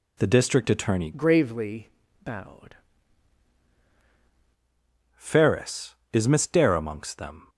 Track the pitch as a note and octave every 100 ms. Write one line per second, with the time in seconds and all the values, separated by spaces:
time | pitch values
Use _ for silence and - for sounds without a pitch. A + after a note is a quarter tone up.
0 | _ _ G#2+ B2 - C3+ - G#2+ - F#2+
1 | D#2 C3+ D#3 E3 C3 A2+ G#2+ A2 G#2+ _
2 | _ _ - G#2+ F#2 - - - _ _
3 | _ _ _ _ _ _ _ _ _ _
4 | _ _ _ _ _ _ _ _ _ _
5 | _ _ - D3+ D3+ E2+ - - - _
6 | _ A#2 A2 D3+ - F3+ C3 E2+ D#2 D2+
7 | - - D2 - -